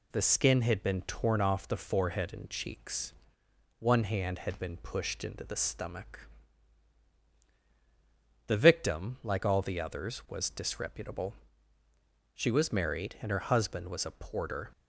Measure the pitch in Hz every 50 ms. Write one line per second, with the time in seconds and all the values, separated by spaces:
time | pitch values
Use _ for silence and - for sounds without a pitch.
0 | _ _ - 110 - - - - - 131 131 131 117 120 113 101 - 101 95 92
1 | - - - - - 113 110 107 101 98 98 95 - - - 98 - - 110 98
2 | 92 87 - 98 87 87 - - - - - - - - - - - - - -
3 | - - - - - _ _ _ _ _ _ _ _ _ _ _ 110 117 120 120
4 | 110 95 110 98 92 90 90 - - - - - 90 87 85 - - - - 98
5 | 87 - - - - 98 - - - - - - - - - - 87 85 87 87
6 | 98 - - - - - - - - _ _ _ _ _ _ _ _ _ _ _
7 | _ _ _ _ _ _ _ _ _ _ _ _ _ _ _ _ _ _ _ _
8 | _ _ _ _ _ _ _ _ _ - 110 104 120 165 170 - - 101 78 80
9 | 92 110 127 - - 110 98 95 - 104 98 98 95 101 92 85 80 80 - 73
10 | 80 110 120 - - - - 92 92 - - - 101 - - - - - - -
11 | 104 - - - 90 98 - - - _ _ _ _ _ _ _ _ _ _ _
12 | _ _ _ _ _ _ _ - - 120 113 143 160 - - 98 87 76 73 82
13 | 92 107 - - - 101 101 95 - - 127 117 104 - - 90 90 90 90 85
14 | - 80 - _ - - - 101 85 78 73 71 101 123 - _ _